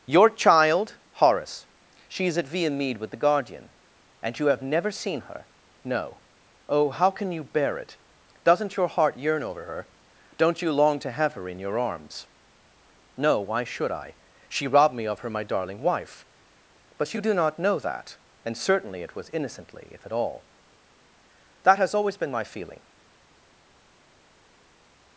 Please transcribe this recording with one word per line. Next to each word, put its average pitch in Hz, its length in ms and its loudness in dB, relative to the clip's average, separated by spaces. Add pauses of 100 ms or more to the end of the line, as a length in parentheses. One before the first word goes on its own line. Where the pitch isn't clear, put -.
"Your 208 240 8
child, 175 680 4 (140)
Horace?" 104 560 2 (400)
"She - 180 -4
is 170 100 0
at 160 120 -2
Viamede 143 500 -2
with 104 140 -8
the 117 120 -6
guardian." 131 460 0 (500)
"And 120 200 -6
you 147 80 2
have 131 160 2
never 156 260 0
seen 180 320 -6
her?" - 260 -16 (360)
"No." 104 380 -6 (460)
"Oh 147 220 2
how 170 220 2
can 190 200 -6
you 160 120 -6
bear 131 340 -2
it? - 200 -12 (460)
doesn't 180 340 2
your 180 100 2
heart 151 300 0
yearn 151 260 -2
over 85 220 -8
her? 85 240 -10 (480)
don't 165 220 2
you 170 140 -2
long 147 280 4
to 131 100 -6
have 147 240 -2
her 92 120 -8
in 90 120 -8
your 98 180 -4
arms?" 87 480 -6 (920)
"No; 135 260 2
why 110 220 -4
should 123 280 -6
I? 73 240 -8 (340)
she - 160 -6
robbed 139 300 6
me 113 100 -4
of 107 140 -2
her 120 100 -8
my 107 140 -4
darling 101 400 -4
wife." 139 420 -4 (720)
"But 151 160 -4
you - 80 -4
do 208 140 0
not 160 240 0
know 185 180 0
that? 78 400 -8 (260)
and 117 140 -6
certainly 101 460 0
it 82 120 -12
was 95 140 -10
innocently, - 640 -10
if - 120 -20
at 104 100 -10
all." 104 340 -4 (1120)
"That 190 160 6
has 196 160 0
always 208 240 -2
been 151 140 -4
my 117 120 -4
feeling." 85 380 -12 (2250)